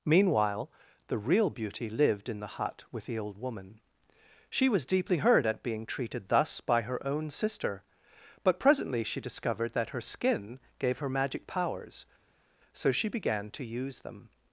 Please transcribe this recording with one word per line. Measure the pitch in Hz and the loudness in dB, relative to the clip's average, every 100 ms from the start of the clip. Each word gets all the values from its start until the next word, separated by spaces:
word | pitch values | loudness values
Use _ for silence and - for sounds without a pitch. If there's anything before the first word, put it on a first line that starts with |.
Meanwhile | - 165 202 117 104 101 139 _ - _ _ | 6 6 6 4 2 0 -8 _ -20 _ _
the | 120 | -2
real | 107 202 190 | 2 2 2
beauty | 117 107 - 110 | 0 -6 -4 -6
lived | 113 143 104 123 | 2 2 2 -4
in | 104 | -6
the | 104 | -8
hut | - - - - | -4 -4 -4 -10
with | - - | -10 -6
the | 113 | -6
old | 104 98 | -6 -6
woman. | 127 110 95 107 _ _ _ _ - - _ | -8 -8 -12 -20 _ _ _ _ -20 -20 _
She | - 262 | 0 2
was | 208 - | 2 2
deeply | 190 180 170 | 0 2 2
hurt | 165 208 | 4 4
at | 110 110 | 4 -2
being | 120 110 | -4 -4
treated | 110 - 117 123 98 | -4 -6 -4 -6 2
thus | 120 156 - | 2 2 -4
by | - 117 | 2 2
her | 110 127 | 2 -4
own | 139 147 156 | -2 -4 -4
sister, | - 214 - 110 98 _ _ _ - - - | -2 -4 -2 -4 -4 _ _ _ -20 -20 0
but | 185 180 | 2 6
presently | 269 277 - 123 | 4 4 2 -2
she | 110 135 | -2 -4
discovered | 117 - 123 104 117 | -6 -4 -2 0 0
that | 123 110 | 0 -2
her | 127 | -4
skin | - - 247 185 101 127 _ _ | -6 -2 0 0 -4 -14 _ _
gave | 127 127 | -2 0
her | 139 | -2
magic | 135 135 147 - | 0 0 -2 -6
powers, | 185 175 92 101 - - _ _ _ _ _ _ | -4 -2 -4 -8 -14 -18 _ _ _ _ _ _
so | - 139 | -2 0
she | 127 214 | 2 -2
began | 226 135 107 104 | -2 -2 -2 -4
to | - | -8
use | 120 117 135 131 | -6 -4 -4 -8
them. | - 101 110 _ _ | -12 -12 -18 _ _